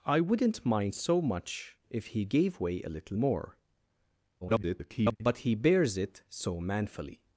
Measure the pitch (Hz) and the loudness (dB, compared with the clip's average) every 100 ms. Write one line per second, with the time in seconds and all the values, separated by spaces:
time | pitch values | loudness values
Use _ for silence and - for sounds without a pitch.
0 | - 151 170 226 240 - 123 107 101 - | 2 0 2 4 2 2 2 2 2 -2
1 | - 175 147 90 - - - - _ 113 | 2 2 2 -2 -4 -12 -12 -20 _ -8
2 | - 113 101 143 185 175 87 90 - 80 | -4 -4 2 2 2 0 -4 -2 -6 -8
3 | - 98 135 98 - _ _ _ _ _ | -4 -2 0 0 -4 _ _ _ _ _
4 | _ _ _ _ 90 104 87 - - - | _ _ _ _ -2 0 0 -4 -8 0
5 | 107 110 117 - 123 110 147 185 143 95 | 0 2 -2 0 -2 2 4 4 2 0
6 | 92 - _ - - 85 87 104 104 - | -4 -6 _ -8 -6 -4 -4 -2 -4 -6
7 | 71 - _ | -12 -14 _